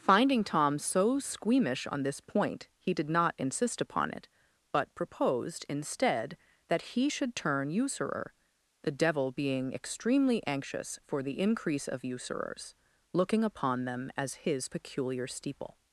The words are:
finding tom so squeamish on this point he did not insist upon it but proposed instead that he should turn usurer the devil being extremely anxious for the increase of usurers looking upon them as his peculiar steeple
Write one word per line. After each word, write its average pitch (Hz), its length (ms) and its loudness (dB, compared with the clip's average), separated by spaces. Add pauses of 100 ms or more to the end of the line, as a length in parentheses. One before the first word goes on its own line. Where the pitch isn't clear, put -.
finding 247 420 6
tom 147 360 4
so 220 400 2
squeamish 208 680 0
on - 160 -2
this 135 200 -2
point - 480 0 (100)
he - 120 -2
did 160 160 0
not 165 300 4
insist 143 440 -2
upon 73 280 0
it - 180 -12 (440)
but 139 240 -2
proposed 170 760 -2
instead 143 680 -2 (320)
that - 280 -2
he 254 100 2
should 285 300 -2
turn 139 340 0
usurer 214 640 -2 (500)
the 151 140 -2
devil 151 340 2
being 131 440 -2
extremely 254 720 2
anxious - 580 -4
for 143 180 -4
the 135 160 -4
increase 190 480 0
of 131 160 -4
usurers - 720 -6 (380)
looking 202 320 2
upon 127 400 0
them 127 320 -6
as - 300 -6
his 139 240 -2
peculiar 127 580 -4
steeple - 520 -10 (140)